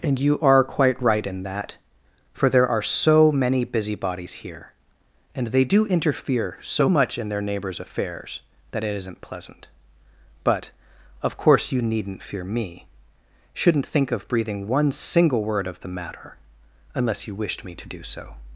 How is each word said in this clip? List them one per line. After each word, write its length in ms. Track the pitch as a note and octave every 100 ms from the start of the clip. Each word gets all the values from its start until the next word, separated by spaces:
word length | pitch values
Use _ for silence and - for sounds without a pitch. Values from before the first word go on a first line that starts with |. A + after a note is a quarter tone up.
And 160 | D3+ C3
you 200 | C#3+ D3
are 220 | D3 C3+
quite 380 | C3 - C3 A#2+
right 240 | A#2+ G#2+
in 180 | G2+ F#2
that, 320 | F#2+ G2 - - _ _ _ _ _
for 160 | - C3+
there 180 | B2+ B2+
are 140 | A2+
so 500 | - - D#3 D#3 D#3
many 320 | C#3+ B2+ C3
busybodies 720 | A#2+ A2+ G#2 G2+ F#2+ F#2 F2
here, 380 | - F#2+ D#2+ - _ _ _ _ _ _
and 120 | C3+ A#2
they 160 | C3
do 220 | C3 G3+
interfere 720 | G#3+ F3 D#3 - - B2 G2 -
so 280 | - - C3+
much 300 | E3 B2+ -
in 100 | G#2+
their 120 | G#2
neighbors' 380 | G#2 G2+ F#2+ F2+
affairs 640 | - - F#2 F2 - - _ _ _
that 120 | A#2
it 120 | G#2+
isn't 260 | G#2 F#2 F2+
pleasant. 480 | - F2+ - - - _ _ _ _ _ - -
But, 280 | - G2 - _ _ - - -
of 160 | B2+ -
course 340 | D#3 C3+ -
you 120 | B2+
needn't 400 | A2+ A2 G2 F#2+
fear 200 | - G2
me,/ 440 | F#2 A#2 G2 E2+ - - _ _ _ _ _
shouldn't 320 | - F3+ D3+
think 260 | - D3 C3+
of 160 | A2+ -
breathing 400 | A#2 A2 G2+ G2
one 240 | C3+ D3+
single 520 | C3+ - E3+ E3+ B2
word 240 | G#2+ G#2+ F#2
of 140 | F2
the 60 | F#2
matter, 520 | F2+ E2+ - - - - _ _ _ _
unless 320 | C#3 B2 G#2 -
you 80 |
wished 280 | G2+ G#2+ -
me 120 | F#2
to 120 | F2 -
do 140 | E2+
so." 360 | - - - - -